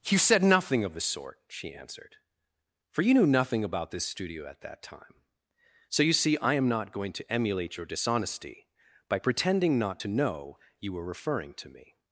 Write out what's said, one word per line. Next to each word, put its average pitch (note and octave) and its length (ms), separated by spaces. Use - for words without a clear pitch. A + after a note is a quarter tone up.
"You G3 120
said F#3 260
nothing F3+ 400
of F2+ 100
the E2 80
sort," - 460
she - 240
answered, - 440
"for - 120
you A#3+ 120
knew B3 120
nothing B2+ 380
about F2 260
this F2+ 140
studio E2 420
at C#2+ 160
that - 200
time, - 400
so - 140
you D#3+ 100
see D3+ 260
I B2+ 160
am C3+ 140
not A2 240
going G2 220
to - 180
emulate G2+ 440
your E2+ 100
dishonesty F#2 800
by G2 100
pretending F3 600
not G2+ 220
to - 80
know F#2+ 500
you G2 140
were E2+ 100
referring F2+ 520
to - 140
me." - 280